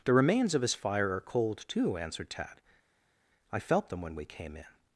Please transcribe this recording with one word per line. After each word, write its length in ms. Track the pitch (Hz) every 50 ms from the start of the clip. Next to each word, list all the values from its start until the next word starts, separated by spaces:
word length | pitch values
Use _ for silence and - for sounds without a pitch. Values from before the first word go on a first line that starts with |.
| _
"The 80 | - 123
remains 420 | 131 135 156 208 254 254 196 156
of 80 | 135 123
his 100 | 113 -
fire 400 | - - 101 101 101 101 98 92
are 80 | 95
cold, 420 | - - - 123 113 110 104 - -
too," 280 | - - 226 262 175 98
answered 360 | 85 82 80 78 - 82 -
Tad. 280 | - - 78 - - - _ _ _ _ _ _ _ _ _ _ _ _ _ _ _ _ _ _ -
"I 60 | 104
felt 280 | - - 160 196 -
them 140 | - 95 90
when 140 | 85 80 80
we 100 | 80 73
came 320 | - - - 85 78 76
in." 80 | 78 - - _ _ _ _ _